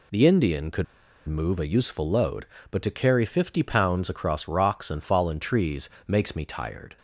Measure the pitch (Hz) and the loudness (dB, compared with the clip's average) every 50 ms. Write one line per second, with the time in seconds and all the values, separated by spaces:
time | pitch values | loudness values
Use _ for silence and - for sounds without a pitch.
0 | _ _ - 104 131 165 190 185 135 92 80 71 73 80 - - 90 - _ _ | _ _ 2 6 6 6 6 6 4 2 0 0 -4 -4 -2 -4 -4 -4 _ _
1 | _ _ _ _ _ 80 78 78 80 87 92 87 78 76 87 123 127 - - - | _ _ _ _ _ -6 -4 -2 0 0 0 -2 -2 0 0 0 0 0 -4 -4
2 | 78 78 95 120 110 67 - - - _ - - - - - 98 - 104 - - | -2 0 0 0 0 0 -2 -8 -12 _ -20 -20 -16 -6 -6 -4 -4 -4 -4 0
3 | - 127 127 123 113 - - 175 175 - - 170 147 - - 113 98 92 90 92 | 2 2 4 4 2 0 0 -2 -2 0 -2 -2 -2 2 2 2 4 4 2 0
4 | 90 - - - - 90 76 76 - - 80 90 95 101 101 - - - 85 78 | -2 -4 -4 -4 -2 -2 -2 -2 -4 -2 0 2 2 2 0 -2 -6 -6 -6 -6
5 | - - 98 92 87 85 78 78 - - 127 113 90 78 73 69 - - - - | -2 0 2 2 2 0 -2 -6 -4 0 0 0 0 0 -2 -6 -8 -12 -16 -18
6 | _ - 98 104 98 - - 78 76 - - - 62 55 50 - - - - _ | _ 0 0 0 0 0 -6 -8 -8 -8 -8 -8 -8 -8 -10 -12 -16 -18 -20 _